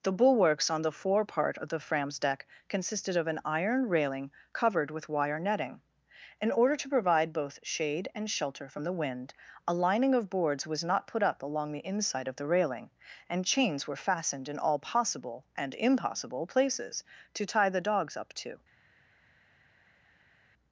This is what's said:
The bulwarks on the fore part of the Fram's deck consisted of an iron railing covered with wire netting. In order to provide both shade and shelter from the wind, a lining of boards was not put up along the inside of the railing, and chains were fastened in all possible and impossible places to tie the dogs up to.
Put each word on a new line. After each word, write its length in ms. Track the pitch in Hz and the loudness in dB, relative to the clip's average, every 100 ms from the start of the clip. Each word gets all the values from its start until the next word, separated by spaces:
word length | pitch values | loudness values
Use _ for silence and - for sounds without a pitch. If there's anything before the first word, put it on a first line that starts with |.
The 160 | 196 190 | -2 6
bulwarks 520 | 254 254 170 151 - | 6 8 6 4 0
on 100 | 160 | 0
the 100 | 160 | 0
fore 340 | - 190 202 | -2 2 2
part 340 | 208 - 143 - | 2 0 0 -2
of 100 | 156 | -6
the 100 | 160 | -6
Fram's 400 | - 151 143 143 | -2 -2 -2 -2
deck 260 | 143 139 - - _ | -2 -2 -8 -20 _
consisted 480 | 196 175 208 - 175 | -4 -4 -4 -2 0
of 100 | 160 | 0
an 100 | 156 | -4
iron 460 | 151 156 196 254 247 | -2 0 0 0 2
railing 420 | 170 143 135 139 - _ | 2 2 -2 -8 -14 _
covered 400 | - 233 185 147 | 0 2 2 -2
with 160 | 156 - | -6 -4
wire 320 | 147 147 156 | 0 0 0
netting. 400 | 180 208 131 131 _ _ _ - - - | -2 -2 -4 -8 _ _ _ -20 -20 -2
In 120 | 214 | 0
order 240 | 247 247 285 | 4 4 2
to 120 | 269 | 0
provide 440 | 269 185 160 160 | 0 4 4 2
both 260 | 156 143 - | -2 -4 -6
shade 440 | - - 151 151 196 | -8 -2 -2 -2 -4
and 160 | - 214 | -6 -4
shelter 380 | - 143 - | -2 -4 -4
from 180 | 135 147 | -10 -6
the 160 | 151 180 | -4 -2
wind, 340 | 143 127 127 - - - | -2 -4 -10 -14 -20 -6
a 80 | - | -2
lining 400 | 175 180 214 269 | 2 2 4 4
of 160 | 254 196 | 4 2
boards 380 | 190 160 139 156 | 2 2 0 -2
was 160 | 156 | -4
not 240 | 170 190 - | 0 0 0
put 160 | 226 | 0
up 180 | 190 - | 0 0
along 300 | 143 151 151 | -4 -4 -4
the 160 | 147 - | -6 -4
inside 400 | 202 202 131 131 | -2 -2 -2 -6
of 80 | |
the 120 | 127 143 | -6 0
railing, 440 | 175 160 117 113 _ - - - | 2 2 -2 -12 _ -20 -20 -6
and 160 | 180 | -2
chains 420 | 180 269 240 143 - | 0 2 2 0 -6
were 80 | |
fastened 540 | 139 - 175 - 139 135 | -4 -2 0 -2 -6 -6
in 100 | 147 | -2
all 200 | 156 147 | 0 0
possible 680 | - 240 233 139 123 120 _ | 0 0 0 -4 -8 -12 _
and 180 | - 139 | -6 -6
impossible 720 | - 240 262 160 - 120 127 | 0 2 2 0 -4 -6 -6
places 600 | 170 254 269 - 98 - - - - | 0 2 2 -2 -8 -10 -12 -20 -16
to 100 | - | -6
tie 240 | 202 220 196 | -2 2 4
the 100 | 185 | 2
dogs 380 | 185 208 151 - | 0 0 -2 -6
up 160 | - | -10
to. 260 | - 120 - _ _ _ _ _ _ _ _ _ _ _ _ _ _ _ _ _ _ _ _ _ | -12 -12 -14 _ _ _ _ _ _ _ _ _ _ _ _ _ _ _ _ _ _ _ _ _